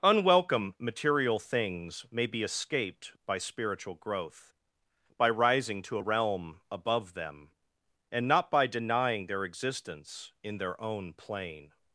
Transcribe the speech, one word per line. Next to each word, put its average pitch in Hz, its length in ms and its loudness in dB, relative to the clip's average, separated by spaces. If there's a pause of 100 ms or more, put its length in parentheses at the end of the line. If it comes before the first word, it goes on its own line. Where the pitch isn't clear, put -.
Unwelcome 180 760 6
material 123 580 2
things 90 720 -4
may 117 160 -2
be 113 160 -4
escaped 107 680 -4 (160)
by 98 100 -2
spiritual 101 560 -6
growth, 90 600 -6 (600)
by 117 140 4
rising 117 540 2
to - 140 -4
a 101 40 -2
realm 98 640 -2 (100)
above 101 440 -2
them, 73 380 -10 (600)
and 120 160 -2
not 165 220 2
by 139 160 4
denying 117 600 -2
their 98 160 -4
existence 87 920 -8 (120)
in 104 140 -6
their 92 240 -4
own 101 320 -6
plane. 82 580 -10 (220)